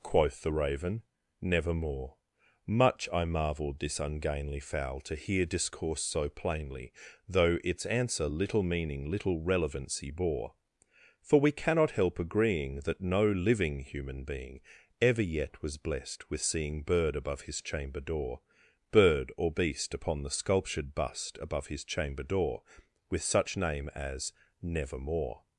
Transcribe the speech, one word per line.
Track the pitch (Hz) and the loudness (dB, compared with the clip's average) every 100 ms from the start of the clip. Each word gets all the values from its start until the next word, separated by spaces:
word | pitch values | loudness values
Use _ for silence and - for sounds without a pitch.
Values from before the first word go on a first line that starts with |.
Quoth | - 90 73 - | 4 4 4 0
the | 82 | -2
Raven, | 78 71 71 87 113 - _ _ _ | 0 0 0 -2 -6 -10 _ _ _
"Nevermore." | 92 85 82 82 80 67 65 - _ _ _ _ | 0 2 2 -2 -2 -6 -8 -14 _ _ _ _
Much | - 110 127 - - | -2 4 4 4 -2
I | 87 | 0
marvelled | 85 82 76 76 73 71 | 2 2 0 0 -4 -4
this | 73 - | -6 -2
ungainly | 73 76 76 71 71 71 | -4 -2 -2 -2 -4 -8
fowl | - 76 67 67 | -6 -4 -4 -6
to | - | -8
hear | 78 - 95 | -8 -2 0
discourse | 82 87 - - 82 78 | 0 0 -4 -4 -4 -2
so | - 82 73 | -2 -2 -2
plainly, | - 92 78 71 65 64 - - - - | -4 -4 -4 -6 -10 -12 -16 -20 -20 0
Though | 92 85 85 | 6 6 6
its | 90 87 | 0 -2
answer | 92 117 120 - 73 | 0 0 0 0 0
little | 76 101 110 | 0 2 2
meaning | 90 87 80 69 71 | 2 0 0 -4 -4
little | 104 95 82 | -2 0 0
relevancy | 82 92 76 67 67 - 69 | 2 2 2 -2 -6 -6 -6
bore; | 76 90 67 55 _ _ _ _ _ - _ | -2 0 0 -4 _ _ _ _ _ -20 _
For | - 147 | 6 6
we | 147 | 6
cannot | - - 165 156 | 2 2 4 4
help | - 90 - | 4 2 2
agreeing | 85 104 113 85 69 69 | 0 2 4 2 0 -4
that | 78 - | -4 -2
no | 92 95 107 | 0 4 4
living | 95 90 113 82 71 | 4 2 2 2 -2
human | 65 69 67 67 | -8 -8 -8 -8
being | 65 67 65 67 - - _ _ | -6 -8 -8 -14 -20 -20 _ _
Ever | 120 117 | 2 4
yet | 95 78 69 - | 0 0 -2 -4
was | 78 71 | -6 -4
blessed | - 69 - - - | -4 -4 -6 -14 -8
with | 78 | -4
seeing | - 85 76 76 | -2 -2 -2 -4
bird | 73 87 80 | 0 2 2
above | 71 69 69 | 0 -4 -6
his | - - | -8 -10
chamber | - 80 69 71 | -6 -6 -6 -8
door | 69 78 64 64 _ _ _ _ _ | -4 -4 -4 -8 _ _ _ _ _
Bird | 110 92 71 65 - | 8 8 6 -2 -2
or | 85 | -2
beast | 78 87 69 - | 2 0 0 -6
upon | - - 73 | -6 -4 -4
the | 69 | -4
sculptured | - - 95 - - 69 | -6 2 0 2 -6 -4
bust | - 69 - - - | -4 -4 -4 -12 -10
above | 80 76 - | -6 -6 -4
his | 71 | -10
chamber | - - 73 69 | -6 -4 -2 -4
door, | 69 95 78 58 _ - _ _ _ | -2 2 2 -2 _ -20 _ _ _
With | 85 | -4
such | - 104 - 101 | 2 0 0 -2
name | 85 73 71 | -2 -2 -6
as | - 69 65 - _ _ _ | -6 -6 -6 -8 _ _ _
"Nevermore." | 85 80 71 71 69 82 67 55 _ | -4 -2 -4 -6 -2 -2 -2 -8 _